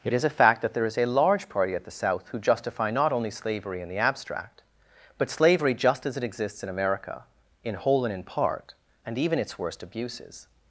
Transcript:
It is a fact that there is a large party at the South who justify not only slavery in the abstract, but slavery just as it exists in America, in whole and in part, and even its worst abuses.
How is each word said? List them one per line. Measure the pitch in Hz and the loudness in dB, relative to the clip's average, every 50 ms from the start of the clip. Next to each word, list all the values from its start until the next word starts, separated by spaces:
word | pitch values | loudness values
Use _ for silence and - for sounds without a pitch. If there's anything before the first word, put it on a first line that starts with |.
| _ | _
It | 123 113 | 0 0
is | 123 156 | 2 0
a | 151 | 0
fact | - - 120 113 117 - - | 4 8 6 6 8 4 -2
that | 110 - | -4 0
there | 120 113 | 0 -2
is | 110 107 | 0 0
a | 123 120 | 0 0
large | 120 123 135 151 180 202 196 - | 2 4 4 4 4 2 0 -2
party | _ - 101 95 95 92 | _ 0 0 0 0 0
at | 87 - | -4 -6
the | - | -8
South | - - - 98 92 87 - - | -8 -4 -2 -2 -2 -2 -4 -8
who | - 113 | -10 -2
justify | 101 123 117 110 - 117 - - 113 107 | 2 2 2 2 0 -10 -4 -2 -2 -2
not | 113 131 147 156 139 | 0 0 0 2 0
only | 120 113 107 | -2 -2 -4
slavery | 101 - - 113 110 104 92 98 92 90 | -8 -6 -4 -4 -4 -4 -4 -6 -6 -6
in | 87 85 | -6 -6
the | 92 101 | -2 2
abstract, | 113 131 135 - - - - - - - _ - _ _ _ _ _ _ _ - - - _ - | 2 2 0 -2 -10 -8 -8 -8 -8 -10 _ -20 _ _ _ _ _ _ _ -20 -20 -20 _ -2
but | 139 - | -2 -2
slavery | - - 156 165 180 165 151 135 123 | 2 4 6 6 6 6 2 0 0
just | - - 127 139 - - | 4 2 2 2 2 -4
as | 143 120 | -6 -4
it | 135 123 | -4 -6
exists | 113 - - 107 101 - - - | -6 -4 -4 -4 -4 -4 -8 -8
in | 98 | -6
America, | 92 95 98 95 98 95 - - - - - _ _ _ _ _ _ _ _ | -2 0 0 0 0 -2 -4 -12 -12 -12 -14 _ _ _ _ _ _ _ _
in | 117 101 | -8 -6
whole | 90 - 139 139 131 123 | -2 2 2 2 4 2
and | 113 98 | -2 -4
in | 92 87 | -6 -8
part, | - - 151 131 82 78 - - - - _ _ _ _ _ _ | -8 -2 0 0 0 -2 -4 -10 -18 -20 _ _ _ _ _ _
and | 117 117 | -8 -4
even | 123 151 170 165 | -2 -2 0 0
its | 139 104 - - - | -2 -2 -4 -6 -6
worst | 90 82 82 - - | -6 -6 -6 -8 -14
abuses. | 87 - 113 120 120 - - - - - - - _ _ _ _ _ | -10 -8 -8 -6 -6 -8 -12 -16 -18 -18 -20 -20 _ _ _ _ _